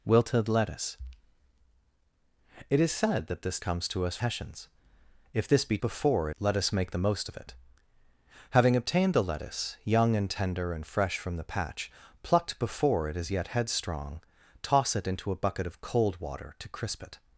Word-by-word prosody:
Wilted 115 0 +4
Lettuce: 110 -1 0 1.7
It 140 - +5
is 165 0 +4
said 220 -1 0
that 90 - -6
this 95 0 -2
comes 85 -1 -2
to 90 - -2
us 90 0 -2
Hessians. 120 -3 -4 0.6
If 110 - -1
this 140 -1 +6
be 105 -2 0
before 120 - +1
let 105 0 +2
us 100 - +2
make 95 -2 0
the - - -4
most 100 +1 0
of - - -21
it. - - -17 1.0
Having 125 0 +7
obtained 180 +10 +2
the - - +5
lettuce, 75 -5 -5
young 115 +1 +4
and 100 -3 0
tender 90 -3 -2
and 80 -1 -8
fresh - - 0
from 85 -2 -6
the 80 - -10
patch, - - -4 0.3
plucked 170 0 +2
before 120 - +1
it 75 - -6
is 85 +1 -5
yet 95 -3 -2
headstrong, 80 - -2 0.4
toss 140 -2 +4
it 100 -4 -3
into 95 +2 -3
a - - -4
bucket 95 0 -2
of 85 - -10
cold 105 -7 0
water 85 - -9
to - - -11
crisp - - -6
it. - - -14
100 Hz, 175 wpm, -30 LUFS, 90-120 Hz, 1.7 s, Having